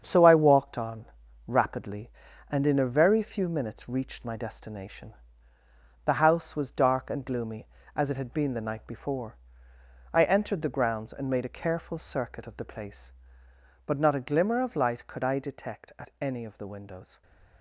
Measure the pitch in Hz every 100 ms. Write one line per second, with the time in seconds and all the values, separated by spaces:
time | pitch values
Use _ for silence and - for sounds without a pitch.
0 | - 180 170 165 151 139 - - 113 113
1 | 117 - - - - 123 123 123 101 101
2 | 110 - - - - 143 143 139 131 131
3 | 175 220 202 - 180 165 113 - - 127
4 | 131 - 120 113 113 - 110 104 98 -
5 | 107 - - _ _ _ _ _ - _
6 | - 135 156 170 - - 135 - 131 131
7 | - 131 127 123 113 110 - - - -
8 | 143 135 127 156 147 120 110 110 - 117
9 | - 135 110 - - - - - - -
10 | - 165 160 202 208 180 147 131 117 113
11 | 110 - 135 127 123 - 170 165 - 165
12 | - 143 120 - 113 - 117 - 104 -
13 | - - - - - _ _ _ - 139
14 | 151 139 127 147 196 240 254 156 123 120
15 | - - 131 139 139 - 123 107 - -
16 | 131 _ 139 123 113 - 101 101 101 92
17 | 90 - _ _ - _